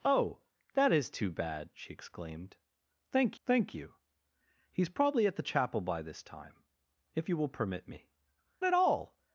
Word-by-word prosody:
"Oh, 275 Hz, 0 st, +3 dB, 0.3 s
that 275 Hz, 0 st, +6 dB
is 145 Hz, -5 st, +3 dB
too 100 Hz, -, -2 dB
bad!" 80 Hz, -2 st, -5 dB
she -, -, -12 dB
exclaimed. 85 Hz, +2 st, -12 dB, 0.5 s
"Thank 260 Hz, -4 st, +3 dB
thank 250 Hz, -4 st, +3 dB
you! -, -, -10 dB, 0.8 s
He's 180 Hz, -2 st, 0 dB
probably 280 Hz, 0 st, +3 dB
at 200 Hz, -, +1 dB
the 155 Hz, -3 st, -3 dB
chapel 125 Hz, -, +1 dB
by 90 Hz, -3 st, -3 dB
this 80 Hz, -1 st, -11 dB
time. -, -, -17 dB, 0.5 s
If 160 Hz, +2 st, -3 dB
you 175 Hz, -3 st, +1 dB
will 150 Hz, -1 st, +1 dB
permit 100 Hz, -8 st, -4 dB
me," -, -, -15 dB, 0.5 s
"At 365 Hz, -1 st, +4 dB
all!" 365 Hz, +1 st, +3 dB
155 Hz, 160 wpm, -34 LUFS, -, 0.8 s, that